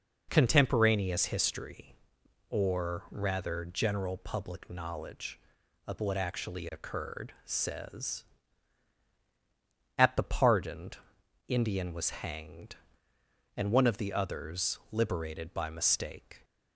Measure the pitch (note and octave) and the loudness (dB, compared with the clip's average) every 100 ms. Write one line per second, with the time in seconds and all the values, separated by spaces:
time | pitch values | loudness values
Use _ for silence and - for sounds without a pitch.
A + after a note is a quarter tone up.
0 | _ _ - - B2 D3+ C#3 B2 A2 G#2+ | _ _ 2 4 6 6 6 6 6 6
1 | F#2 F2 - F#2 - - - E2+ - - | 2 2 0 0 -2 -2 -10 -14 -18 -20
2 | _ _ _ _ _ A2 G2 F2+ F2 F2 | _ _ _ _ _ 0 2 2 -2 -4
3 | - - G2 F#2 F2 E2+ E2+ - A2 G#2 | -8 -4 -2 -2 -2 -4 -6 -2 0 0
4 | F#2+ F#2+ - G2 F2 F2 - F2+ E2+ E2 | -2 -4 -4 -6 -4 -10 -8 -8 -6 -6
5 | D#2+ - - - _ _ _ _ - G2 | -8 -10 -12 -12 _ _ _ _ -10 -2
6 | G2+ F#2+ F2+ - - F2+ E2+ - - F2 | 0 0 -2 -4 -6 -6 -6 -8 -6 -6
7 | D2+ - A2 - - - - D#2+ - A2+ | -6 -8 -10 -12 -2 0 0 -4 -10 -8
8 | B2+ - - _ _ _ _ _ _ _ | -6 -8 -12 _ _ _ _ _ _ _
9 | _ _ _ _ _ _ _ _ _ - | _ _ _ _ _ _ _ _ _ 4
10 | B2+ - - - B2+ G#2 E2+ D#2+ F2+ - | 4 4 -2 4 6 4 0 -8 -10 -12
11 | - _ _ _ - B2 A2 F#2+ F2+ E2 | -20 _ _ _ -2 0 2 0 -2 0
12 | - - F2 D#2 D#2 E2+ G#2 - _ _ | -2 -2 -8 -8 -12 -16 -16 -18 _ _
13 | _ _ _ _ _ - G2+ A#2+ B2+ G#2+ | _ _ _ _ _ -2 4 6 4 2
14 | G2+ G2 F#2+ D#2 D#2 F2 - - - G#2+ | -2 -2 -2 -4 -6 -2 -2 -2 -6 -2
15 | A2 F2 D#2+ E2 E2 - D#2+ D#2+ - - | 0 0 -4 -6 -6 -4 -4 0 2 2
16 | D#2 D#2+ _ - _ _ _ | 0 -8 _ -20 _ _ _